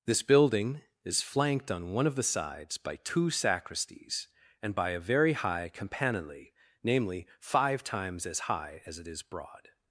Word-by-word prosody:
This 115 -2 +3
building 140 -1 +6 0.2
is - - +3
flanked 140 -1 0
on 85 0 -5
one 130 +7 +3
of 150 - -1
the 130 - -1
sides - - -1
by - - -7
two 170 0 0
sacristies, 160 - -1 0.3
and 105 -1 -4
by 90 -3 0
a 90 - -3
very 140 - +4
high 85 - -2
campanile, 100 - -4 0.4
namely, 110 -8 0
five 135 -2 +2
times 90 -2 -4
as - - -2
high - - -4
as 80 - -10
it 85 0 -14
is 80 -2 -8
broad. - - -14
115 Hz, 165 wpm, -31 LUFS, 90-140 Hz, 0.4 s, building